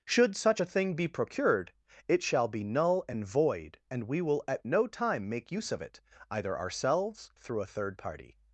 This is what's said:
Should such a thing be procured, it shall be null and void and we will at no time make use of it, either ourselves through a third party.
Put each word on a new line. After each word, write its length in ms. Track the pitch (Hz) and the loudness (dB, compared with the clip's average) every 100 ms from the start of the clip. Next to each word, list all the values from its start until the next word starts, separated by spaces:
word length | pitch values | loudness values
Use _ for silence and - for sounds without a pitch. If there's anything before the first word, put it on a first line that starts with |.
Should 320 | - - 240 | 2 4 4
such 260 | 196 220 214 | 4 2 4
a 60 | 175 | 0
thing 300 | 196 190 160 | 0 0 0
be 120 | 170 | -2
procured, 640 | - 120 - 269 107 87 _ _ - - | -2 -2 2 2 2 0 _ _ -14 2
it 140 | 180 | 2
shall 260 | - 143 120 | 4 2 2
be 160 | 110 | -2
null 400 | 104 123 170 180 - | -2 2 2 2 0
and 200 | 120 101 | -6 0
void 540 | 131 156 95 76 - _ | 2 2 0 -8 -18 _
and 140 | 127 | -8
we 180 | 110 156 | -4 -2
will 200 | 160 147 - | 0 0 0
at 160 | 135 | -4
no 220 | 113 180 247 | 2 2 2
time 420 | - 233 147 98 | -2 -2 -2 -4
make 240 | 117 - | -6 -6
use 200 | 190 - | -8 -6
of 100 | 87 | -6
it, 180 | 71 - _ - - | -8 -14 _ -20 -6
either 280 | 107 98 73 | -4 -4 -4
ourselves 720 | 90 - 131 165 202 214 - | -4 -2 0 0 -2 -8 -20
through 300 | _ - 113 | _ -6 -4
a 100 | 95 | -4
third 240 | - 98 92 | -4 -4 -6
party. 400 | 98 80 62 _ _ | -10 -10 -16 _ _